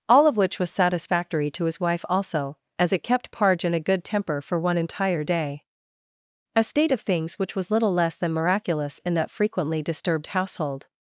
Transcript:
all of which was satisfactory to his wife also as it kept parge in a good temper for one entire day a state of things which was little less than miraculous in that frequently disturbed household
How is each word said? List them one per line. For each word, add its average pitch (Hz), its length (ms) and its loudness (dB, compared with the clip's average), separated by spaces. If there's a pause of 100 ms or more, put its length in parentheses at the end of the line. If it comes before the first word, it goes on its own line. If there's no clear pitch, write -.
all 285 180 8
of 254 100 2
which 190 220 0
was 180 120 0
satisfactory 175 800 0
to - 140 -4
his 165 140 -2
wife 170 300 -2
also 151 480 -2 (200)
as 170 140 2
it 190 120 0
kept - 280 -2
parge 190 340 2
in 170 80 2
a 170 60 0
good 185 240 0
temper 175 380 -2
for 170 180 -2
one 175 180 0
entire 170 460 -2
day 151 400 -4 (920)
a 226 80 4
state - 280 2
of 247 80 2
things 165 400 -2
which 190 160 -4
was 190 160 -2
little 220 220 2
less 170 240 0
than 165 160 -2
miraculous 160 720 0
in 175 80 0
that 165 180 0
frequently 160 500 -2
disturbed 156 460 -2
household 165 600 -4 (240)